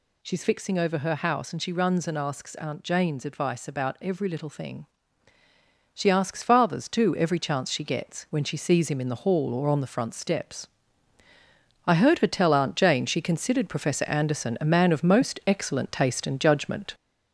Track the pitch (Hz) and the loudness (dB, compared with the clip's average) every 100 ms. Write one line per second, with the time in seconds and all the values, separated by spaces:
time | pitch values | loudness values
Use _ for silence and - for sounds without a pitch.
0 | _ _ - 180 - 214 - 180 170 156 | _ _ -8 -2 0 -2 -2 0 0 -2
1 | 156 151 170 143 139 165 - 175 180 180 | -2 -2 -2 -2 -6 -8 -6 -2 0 0
2 | 165 151 143 143 - - 156 147 - 175 | -2 -4 -6 -8 -14 -10 -10 -10 -2 0
3 | 180 139 147 - 135 120 - 147 131 - | 0 -2 -8 -4 -4 -4 -8 -4 -4 -4
4 | 185 180 202 160 151 - 151 127 151 _ | -8 -4 -4 -6 -10 -10 -12 -12 -16 _
5 | _ _ _ _ _ _ _ _ _ - | _ _ _ _ _ _ _ _ _ 0
6 | 202 190 185 - - 247 220 - - - | 2 2 0 -6 4 4 4 -2 -4 0
7 | 220 - 160 170 - 139 - - 151 123 | 2 2 0 0 0 -2 -2 -8 -4 -4
8 | - - - 151 143 156 - 175 151 139 | -6 -16 -6 -4 -4 -6 2 2 4 -2
9 | 127 120 196 175 131 120 147 147 131 - | -2 -2 0 2 0 -2 0 0 -2 -4
10 | 113 - - 156 - - - _ _ _ | -6 -6 -4 -4 -4 -14 -18 _ _ _
11 | _ _ _ _ _ _ _ _ - 165 | _ _ _ _ _ _ _ _ 2 6
12 | 262 339 202 - 175 143 135 - 185 135 | 6 4 2 2 4 4 2 4 4 4
13 | 123 170 - 165 - 254 196 151 151 135 | 0 -4 -2 -2 0 -2 -2 -2 -2 -2
14 | - 151 151 147 120 117 151 170 180 156 | -2 0 0 -2 -4 -2 2 4 4 4
15 | 175 208 277 - - 196 - 135 - - | 6 4 4 -2 -2 -2 -2 -4 -4 0
16 | 135 - - 135 160 147 - - 202 - | 0 0 -6 2 4 4 0 -8 -8 -16
17 | _ _ _ | _ _ _